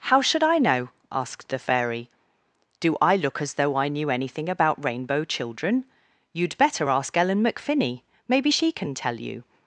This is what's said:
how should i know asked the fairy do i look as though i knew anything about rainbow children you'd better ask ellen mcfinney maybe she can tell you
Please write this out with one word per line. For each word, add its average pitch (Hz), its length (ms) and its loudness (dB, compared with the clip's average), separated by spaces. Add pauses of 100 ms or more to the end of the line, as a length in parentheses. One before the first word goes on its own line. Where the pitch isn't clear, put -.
how 269 180 4
should 311 180 0
i 320 160 4
know 131 320 2 (220)
asked - 380 -6
the 131 100 -4
fairy 120 500 -2 (720)
do 165 200 2
i 175 160 6
look 147 240 -2
as 143 140 -6
though 143 220 0
i 135 120 0
knew 147 220 -2
anything 135 400 -4
about 160 340 2
rainbow 131 420 -2
children 151 600 -2 (480)
you'd 165 240 -2
better 262 320 2
ask 139 300 0
ellen 190 260 2
mcfinney 220 560 -2 (260)
maybe 262 240 2
she 320 240 2
can 147 220 -6
tell 120 260 -6
you 117 240 -10 (220)